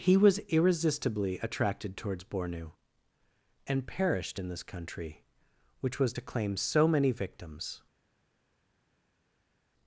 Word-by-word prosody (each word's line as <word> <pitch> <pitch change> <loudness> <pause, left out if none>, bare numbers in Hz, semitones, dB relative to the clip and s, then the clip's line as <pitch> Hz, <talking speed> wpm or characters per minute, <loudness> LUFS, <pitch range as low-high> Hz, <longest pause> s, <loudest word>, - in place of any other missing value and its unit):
He 185 +1 +7
was 200 0 +8
irresistibly 150 - +2
attracted 105 -3 -2
towards 95 -3 -5
Bornu, 85 -4 -5 1.0
and 135 -2 0
perished 180 - -1
in 95 -2 -5
this 90 -1 -6
country, 85 -3 -10 0.6
which 130 +1 -3
was 130 -3 +3
to 125 - -6
claim 115 -6 -3
so 150 +10 +4
many 145 -5 +4
victims. 90 -8 -7
115 Hz, 110 wpm, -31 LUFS, 95-150 Hz, 1.0 s, was